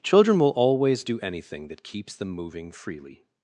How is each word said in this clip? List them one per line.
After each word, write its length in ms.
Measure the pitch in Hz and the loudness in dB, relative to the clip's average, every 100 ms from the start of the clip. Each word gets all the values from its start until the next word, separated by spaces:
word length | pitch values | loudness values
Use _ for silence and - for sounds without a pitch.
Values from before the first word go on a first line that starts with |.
Children 360 | - 190 214 196 | 6 6 6 4
will 100 | 143 | 2
always 540 | 131 127 135 135 127 | 4 2 4 0 0
do 180 | - 113 | -4 -6
anything 480 | 95 87 - 76 76 | -6 -8 -10 -14 -14
that 160 | 80 | -16
keeps 320 | - 104 - - | -12 -14 -14 -12
them 140 | 98 | -10
moving 420 | 87 85 85 85 | -8 -10 -12 -14
freely. 540 | - - 76 69 67 _ _ | -14 -12 -12 -16 -20 _ _